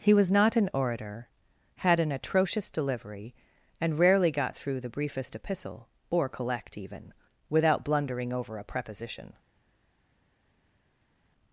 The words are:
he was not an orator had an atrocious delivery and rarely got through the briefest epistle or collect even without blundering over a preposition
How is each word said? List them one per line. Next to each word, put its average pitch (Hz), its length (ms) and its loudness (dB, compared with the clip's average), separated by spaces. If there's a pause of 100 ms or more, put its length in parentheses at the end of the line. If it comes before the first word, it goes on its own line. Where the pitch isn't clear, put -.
he 208 120 8
was 196 160 6
not 208 240 4
an 214 180 4
orator 117 560 -4 (460)
had 175 240 2
an 156 120 0
atrocious 185 600 0
delivery 117 640 -4 (440)
and 160 200 0
rarely 180 320 6
got 139 240 -4
through 135 260 -6
the 120 80 -8
briefest 139 460 -4
epistle 113 540 -8 (200)
or 165 180 2
collect 123 480 -6
even 92 380 -12 (380)
without 156 320 4
blundering 127 500 -2
over 117 240 -6
a 104 60 -10
preposition - 680 -8 (2250)